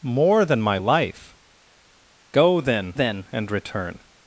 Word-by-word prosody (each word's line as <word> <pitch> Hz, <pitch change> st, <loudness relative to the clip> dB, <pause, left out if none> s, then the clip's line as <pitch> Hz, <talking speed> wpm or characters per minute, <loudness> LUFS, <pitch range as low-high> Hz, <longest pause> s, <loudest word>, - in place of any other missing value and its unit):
"More 155 Hz, -, +3 dB
than 150 Hz, -8 st, +1 dB
my 105 Hz, -3 st, 0 dB
life." 95 Hz, -, -1 dB, 1.0 s
"Go, 175 Hz, 0 st, +4 dB
then 105 Hz, -, -2 dB
then, 105 Hz, -4 st, -2 dB
and 105 Hz, -2 st, -5 dB
return. 105 Hz, -1 st, -7 dB
115 Hz, 125 wpm, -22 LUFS, 100-150 Hz, 1.0 s, Go